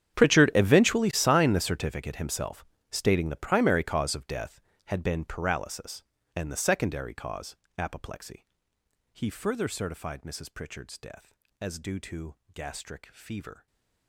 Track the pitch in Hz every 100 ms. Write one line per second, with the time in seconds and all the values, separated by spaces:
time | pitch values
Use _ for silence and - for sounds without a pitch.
0 | _ - 156 160 147 - 101 156 233 233
1 | 220 - 127 156 151 95 - 82 76 76
2 | 73 - 76 - - - - _ _ -
3 | - 92 80 73 - 202 220 85 - 80
4 | 71 - - 67 55 - _ _ - 92
5 | 85 82 80 - 90 80 - - - -
6 | _ _ _ - 80 - - 190 104 76
7 | 62 - 60 50 - - _ - 82 -
8 | - - - - _ _ _ _ _ _
9 | _ - 117 - 196 247 147 - 92 82
10 | 87 71 82 - 78 - 80 - - -
11 | - - _ _ _ _ 101 85 98 95
12 | - 85 80 - _ - 73 - - 76
13 | - - - 110 - - _ _ _ _